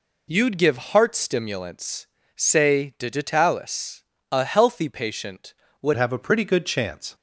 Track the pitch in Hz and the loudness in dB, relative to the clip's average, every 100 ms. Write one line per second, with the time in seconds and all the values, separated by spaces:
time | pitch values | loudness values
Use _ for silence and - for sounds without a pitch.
0 | _ _ - 170 247 185 165 123 - 202 | _ _ -4 0 0 2 2 2 2 2
1 | 226 - - 123 110 98 90 - - - | 2 -2 -4 -4 -4 -8 -8 -12 -12 -12
2 | - _ _ - - 160 147 143 143 _ | -16 _ _ -4 2 4 6 4 0 _
3 | 123 135 147 156 175 107 - - - - | -6 -6 -2 2 2 2 -6 -10 -10 -16
4 | _ _ _ 135 131 208 233 - 156 - | _ _ _ -2 2 4 4 2 -8 -4
5 | 113 - 104 92 - _ _ _ 143 131 | -6 -6 -12 -12 -20 _ _ _ -2 0
6 | 123 123 - 220 208 180 180 - 101 71 | 0 -2 0 0 2 0 0 -4 -4 -6
7 | - - | -18 -18